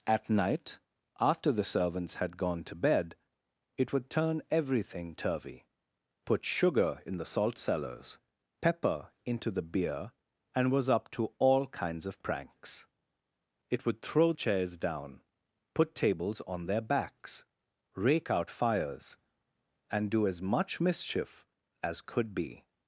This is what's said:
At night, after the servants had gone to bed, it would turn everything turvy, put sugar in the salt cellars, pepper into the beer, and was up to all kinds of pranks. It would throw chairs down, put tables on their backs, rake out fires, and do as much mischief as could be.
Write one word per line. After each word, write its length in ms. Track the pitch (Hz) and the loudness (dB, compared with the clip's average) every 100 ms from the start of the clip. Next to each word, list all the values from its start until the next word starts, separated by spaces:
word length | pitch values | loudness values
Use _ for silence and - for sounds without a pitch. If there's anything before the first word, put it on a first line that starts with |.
| - | 2
At 240 | 110 - | 0 2
night, 480 | 107 92 135 - - _ _ _ - | 2 4 0 -4 -14 _ _ _ 0
after 320 | 123 156 156 | 0 2 2
the 120 | 107 | 2
servants 520 | 98 98 90 87 87 | 0 2 0 0 -6
had 220 | - 90 90 | -4 -4 0
gone 260 | 90 85 | -2 -2
to 100 | 82 | -6
bed, 400 | 85 147 131 85 - _ _ _ _ _ - | -2 2 2 0 -10 _ _ _ _ _ -4
it 160 | 127 | 0
would 160 | 139 127 | 0 0
turn 320 | 160 160 160 - | 0 0 -2 0
everything 680 | 160 139 127 98 90 85 | 0 2 0 0 -8 -8
turvy, 520 | 78 98 80 69 64 _ _ _ _ _ _ | -4 -2 -2 -6 -16 _ _ _ _ _ _
put 200 | - 104 | -2 0
sugar 560 | - - 180 131 87 71 - | 0 2 2 4 2 0 -8
in 120 | 92 | -6
the 60 | |
salt 340 | 82 - 107 - | -4 0 0 0
cellars, 600 | - 85 67 60 - - _ _ _ _ | -2 0 -2 -8 -12 -14 _ _ _ _
pepper 520 | 165 165 101 78 - _ | 0 2 0 0 -6 _
into 260 | - 120 117 | -6 -2 -2
the 120 | 95 | -2
beer, 480 | 85 92 82 71 101 _ _ _ _ | -2 0 0 -2 -8 _ _ _ _
and 180 | 131 127 | 0 2
was 160 | 139 127 | 2 2
up 200 | 117 - | 0 0
to 200 | - 110 _ | -4 -4 _
all 280 | 131 135 135 | 4 4 0
kinds 380 | - 87 82 | -4 -4 -4
of 160 | 92 - | -8 -6
pranks. 680 | - 71 69 _ - - - _ _ _ _ _ _ _ _ | -4 -4 -6 _ -8 -8 -10 _ _ _ _ _ _ _ _
It 160 | 123 120 | -2 0
would 160 | 110 | -2
throw 300 | - 151 165 | 0 4 4
chairs 460 | 160 - 98 92 85 | 2 0 0 0 -2
down, 440 | 90 76 71 67 _ _ _ _ _ | -4 -4 -8 -14 _ _ _ _ _
put 220 | - 160 - | 0 0 2
tables 460 | 120 85 90 110 - | 0 2 -2 -4 -6
on 180 | 90 87 | -6 0
their 160 | 107 | -2
backs, 640 | 110 139 85 _ - - - _ _ _ _ - | 0 -2 -2 _ -10 -10 -12 _ _ _ _ 0
rake 340 | 110 156 - | 2 2 2
out 200 | 92 85 | 0 0
fires, 680 | - 117 104 76 69 - - _ _ _ _ _ _ _ | 0 2 2 0 -6 -12 -14 _ _ _ _ _ _ _
and 180 | 107 104 | -2 2
do 160 | 110 101 | 2 2
as 160 | 87 | 0
much 380 | 95 123 190 - | 0 0 0 0
mischief 680 | 175 170 - 98 73 - _ _ _ _ | 0 0 -2 -4 -4 -10 _ _ _ _
as 180 | 85 82 | -6 -6
could 340 | - - 113 | -4 -2 -2
be. 320 | 92 73 58 _ _ | -4 -4 -8 _ _